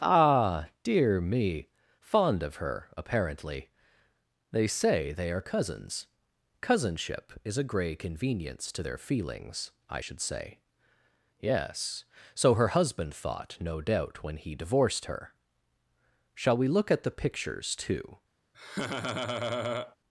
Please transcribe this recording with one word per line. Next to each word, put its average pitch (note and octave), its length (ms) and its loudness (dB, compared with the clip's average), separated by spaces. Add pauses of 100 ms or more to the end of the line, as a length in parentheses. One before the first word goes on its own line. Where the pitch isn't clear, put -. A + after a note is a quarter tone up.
"Ah, C3+ 640 6 (140)
dear C#3 400 4
me! F2+ 480 0 (300)
Fond D#3+ 420 2
of D#2 140 -6
her, C2+ 420 -4
apparently." D2+ 720 -2 (800)
"They A2+ 140 2
say G#2 460 2
they E2+ 200 -2
are F2+ 120 -2
cousins." A#1+ 640 -4 (520)
"Cousinship - 840 -2
is G#2+ 160 -4
a C#3+ 40 0
grey F#2 320 -2
convenience E2+ 760 -4
to - 120 -6
their B1+ 160 -6
feelings, B1 720 -4 (180)
I B1+ 100 -4
should - 240 -8
say?" - 380 -6 (800)
"Yes. - 680 -2 (300)
So B2+ 180 6
her A2 160 4
husband G#2+ 460 0
thought, - 440 -8
no D#2+ 220 -4
doubt, E2+ 420 -2
when D2+ 140 -6
he D#2 160 -10
divorced A2+ 520 2
her... - 280 -10 (1000)
Shall A#2+ 220 4
we C3 100 2
look F#3+ 240 2
at D3+ 120 2
the B2+ 80 -2
pictures, - 640 -6
too?" - 440 -4 (1900)